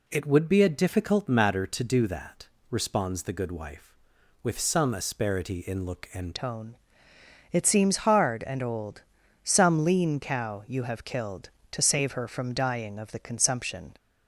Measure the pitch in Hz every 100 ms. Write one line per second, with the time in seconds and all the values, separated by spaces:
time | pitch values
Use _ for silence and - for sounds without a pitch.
0 | _ 151 143 143 160 202 196 143 180 220
1 | - 208 196 120 104 95 95 - 120 127
2 | 110 82 - - - _ _ 113 - 110
3 | 92 92 - 92 90 87 73 78 - _
4 | _ _ _ _ 120 - - 175 143 95
5 | - - 104 95 87 90 92 95 90 90
6 | - 92 90 - 127 113 110 117 _ _
7 | _ - - - _ 175 - 208 196 185
8 | 220 214 147 113 - 135 123 113 104 -
9 | _ _ _ _ - - 180 160 156 185
10 | 170 147 - 131 113 101 107 127 123 117
11 | - 131 107 92 - _ _ - - 151
12 | 139 - 117 - 123 123 131 120 107 104
13 | 110 113 - 117 - 123 - 90 76 -
14 | _ _